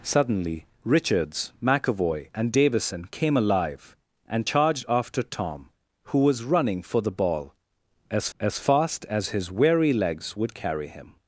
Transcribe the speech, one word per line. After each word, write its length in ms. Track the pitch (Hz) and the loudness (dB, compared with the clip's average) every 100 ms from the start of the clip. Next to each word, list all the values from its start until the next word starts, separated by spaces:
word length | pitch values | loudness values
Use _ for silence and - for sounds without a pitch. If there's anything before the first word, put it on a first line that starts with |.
Suddenly 600 | - 147 123 101 85 80 - _ | 2 2 2 0 -2 -6 -10 _
Richards, 680 | 110 156 - 95 76 - - _ | 2 2 4 0 0 -6 -10 _
McAvoy 680 | 120 135 135 98 85 76 71 | 0 2 0 0 0 -2 -6
and 180 | 107 117 | -4 0
Davison 540 | 127 143 117 - 90 | 2 4 2 -2 -8
came 320 | 90 - 156 139 | -12 -4 0 2
alive 580 | 104 95 82 71 - _ _ _ _ | 2 2 0 -6 -18 _ _ _ _
and 200 | 113 | -4
charged 400 | 110 147 156 143 120 | 0 2 2 0 0
after 360 | 120 117 - | -2 0 -6
Tom, 460 | - - 90 73 67 _ _ _ | -4 -4 -6 -6 -14 _ _ _
who 140 | - 139 | -2 2
was 240 | 139 123 | 4 2
running 400 | 117 170 127 92 | 0 2 2 -2
for 180 | - 117 | 0 0
the 100 | 104 | 0
ball 420 | 92 92 78 69 _ _ _ _ _ _ | 0 0 0 -6 _ _ _ _ _ _
as 200 | 107 - - | -4 -4 -2
as 200 | 107 - | -4 0
fast 480 | - 143 160 - - | 2 4 2 -4 -4
as 220 | 107 98 | -4 -2
his 220 | 104 90 | -4 -4
weary 420 | 95 151 165 156 | 2 2 4 2
legs 440 | 120 90 78 - 104 | 2 0 -2 -8 -4
would 160 | 113 | -4
carry 360 | - 90 78 73 | -4 -4 -4 -6
him. 260 | 73 82 _ | -12 -20 _